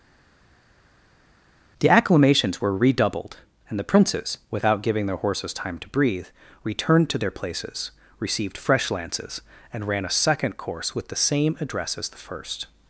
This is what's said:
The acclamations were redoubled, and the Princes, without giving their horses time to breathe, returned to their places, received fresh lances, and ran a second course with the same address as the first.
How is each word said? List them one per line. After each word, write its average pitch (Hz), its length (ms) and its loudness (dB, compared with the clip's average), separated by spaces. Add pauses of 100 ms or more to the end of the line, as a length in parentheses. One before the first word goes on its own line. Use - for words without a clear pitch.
(1800)
The 147 100 4
acclamations 143 720 6
were 101 140 0
redoubled, 113 600 0 (340)
and 107 80 -4
the 98 60 -4
Princes, - 540 2 (120)
without 107 320 2
giving 107 260 0
their 92 100 -2
horses 95 340 -2
time 87 280 -8
to - 100 -16
breathe, 117 380 0 (360)
returned 160 460 2
to 139 80 -4
their 107 140 -2
places, - 600 -8 (260)
received 101 400 -4
fresh - 320 2
lances, - 520 -6 (320)
and 104 140 -6
ran 101 180 -2
a 87 40 -6
second 143 460 0
course - 400 -8
with - 140 -6
the - 80 -6
same 151 420 0
address 98 380 -6
as - 100 -8
the - 100 -14
first. - 500 -12 (220)